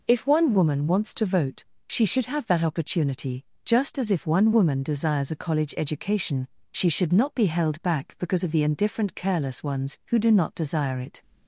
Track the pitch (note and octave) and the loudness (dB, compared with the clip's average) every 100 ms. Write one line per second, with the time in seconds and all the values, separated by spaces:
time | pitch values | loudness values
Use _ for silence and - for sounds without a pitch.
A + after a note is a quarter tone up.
0 | - A#3+ C4+ D#4 E4 G3+ D#3+ C#3+ D3 F#3+ | 2 0 4 2 4 2 2 0 0 0
1 | G#3+ - G3 F3+ C3+ - - - - - | 0 -2 0 0 0 -6 -20 -20 -10 0
2 | A3 C4 B3 C#4+ - E3+ E3 - D#3 F3 | 0 0 -2 -6 0 0 0 -2 -2 0
3 | C#3+ C3 C3 B2+ _ _ - A#3 C#4 - | -2 -2 -6 -8 _ _ 0 0 2 -4
4 | G#3+ F#3 D#3+ E3+ A3 A3 E3+ C3+ C3+ D3 | -2 -2 0 2 2 4 2 0 -2 -2
5 | D#3 D3 C#3 D#3 - D#3 D3+ - C#3+ D3+ | 0 0 -2 -4 -2 -2 -2 -4 -4 -4
6 | - G#3 - C3+ B2+ - _ - F3+ - | -2 -2 -2 -4 -6 -12 _ -2 0 0
7 | D#3+ F3+ C#4+ - F#3+ D#3+ D#3+ D3 F3+ D3+ | 2 2 2 0 0 2 -2 -2 -2 -2
8 | - - F3 F3 F3 D#3 D3+ D3 G#3 - | -4 -10 -4 -2 0 0 0 0 -2 -2
9 | G#3 - F#3+ F3 C#3 - D3 C3+ C3+ - | -4 -2 -2 0 -2 -4 -4 -2 -4 -6
10 | _ A#3 A3+ G#3 D#3+ - D#3 D#3+ C#3 B2+ | _ 0 4 4 2 -2 -2 0 0 -2
11 | B2+ - _ _ | -6 -12 _ _